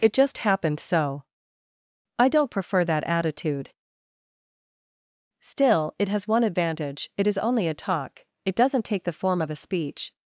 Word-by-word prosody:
It 220 -1 +5
just 275 +1 +3
happened 185 -8 +1
so. 145 -6 -1 0.9
I 245 - +6
don't 295 -1 +3
prefer 190 -2 0
that 160 -3 0
attitude. 160 -4 -1 1.7
Still, 220 - +2
it 205 - +2
has 205 +1 -2
one 230 +2 +4
advantage 160 -7 -2
it 200 +1 +1
is 205 -1 +2
only 225 -2 +1
a 160 - -1
talk, 160 -4 -4 0.2
it 190 -1 -1
doesn't 250 0 +3
take 200 -4 -2
the 175 - -3
form 185 +1 -1
of 155 -1 -2
a 150 - -5
speech... 160 -4 -4
185 Hz, 160 wpm, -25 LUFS, 160-220 Hz, 1.7 s, I